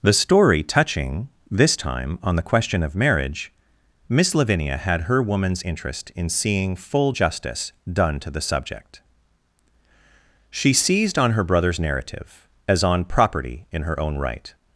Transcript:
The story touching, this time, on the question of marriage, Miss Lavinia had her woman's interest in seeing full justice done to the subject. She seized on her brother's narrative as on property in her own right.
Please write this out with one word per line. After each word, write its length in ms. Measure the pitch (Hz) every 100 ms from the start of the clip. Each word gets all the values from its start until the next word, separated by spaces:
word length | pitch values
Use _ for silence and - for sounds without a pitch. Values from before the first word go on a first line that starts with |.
The 100 | 101
story 500 | - - 196 180 78
touching, 640 | 78 - 156 87 65 76 131 _ _
this 260 | 95 151 -
time, 400 | - 62 64 87
on 120 | -
the 60 | 87
question 400 | - 113 - 95
of 140 | 78
marriage, 580 | 85 139 87 67 76 - _ _ _ _ _ _
Miss 240 | 123 180
Lavinia 440 | 160 117 95 73 67
had 240 | 95 85
her 200 | 80 127
woman's 400 | 110 101 95 90
interest 540 | 92 80 - - -
in 140 | - 85
seeing 480 | - 110 101 95 90
full 340 | - 143 139
justice 640 | 131 87 - 64 58 - _ -
done 280 | 90 85 71
to 100 | -
the 140 | 76
subject. 580 | - 69 64 52 _ - _ _ _ _ _ _ _ _ _ _ _ _ _ _ _
She 240 | - 143
seized 420 | 131 - 196 214 143
on 140 | 123
her 120 | 110
brother's 360 | 87 87 90 85
narrative 680 | 80 67 - - - - _ _ -
as 140 | 92
on 220 | 92 90
property 600 | 87 - 110 78 64 62 -
in 100 | 80
her 160 | 80 80
own 200 | 78 71
right. 340 | 67 58 - _ _